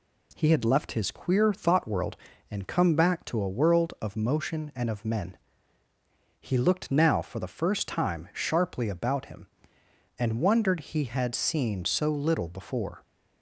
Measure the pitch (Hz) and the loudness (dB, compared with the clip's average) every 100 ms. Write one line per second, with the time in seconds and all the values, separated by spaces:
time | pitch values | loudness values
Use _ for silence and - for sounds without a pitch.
0 | _ _ _ - 151 151 113 135 - 117 | _ _ _ 0 4 4 4 2 0 -4
1 | 98 - - 190 214 196 - 180 - 98 | -4 -6 0 2 2 2 2 2 2 -2
2 | 90 - - - _ 101 95 - 180 151 | -2 -6 -20 -20 _ -8 -2 2 4 4
3 | 175 175 - 113 98 98 160 170 170 - | 2 2 -2 -2 -2 2 4 4 2 -4
4 | 107 110 110 151 - 160 151 135 120 107 | -4 -2 0 0 -2 -6 -6 -4 -2 -2
5 | 110 110 87 - _ _ _ _ _ _ | -2 -2 -4 -10 _ _ _ _ _ _
6 | _ _ _ _ - 127 135 185 - 147 | _ _ _ _ -2 0 2 0 0 2
7 | 160 92 - 117 92 - 175 202 - - | 4 2 -2 -6 -8 -4 -2 -2 -4 -2
8 | 120 82 85 - - 165 180 - 113 90 | -2 -4 -10 -8 -2 0 0 -2 -4 -2
9 | 117 139 - 82 - _ _ _ _ _ | -2 -2 -6 -16 -18 _ _ _ _ _
10 | _ - 120 110 170 226 202 175 - 156 | _ -4 -2 2 2 4 2 -2 -2 -4
11 | 123 127 123 117 - 160 120 98 87 - | -2 -2 -2 -2 -2 0 0 -2 -4 -2
12 | 151 147 147 151 85 90 - 127 92 - | -2 0 0 -2 -2 -8 -6 -4 -4 -8
13 | _ _ _ _ | _ _ _ _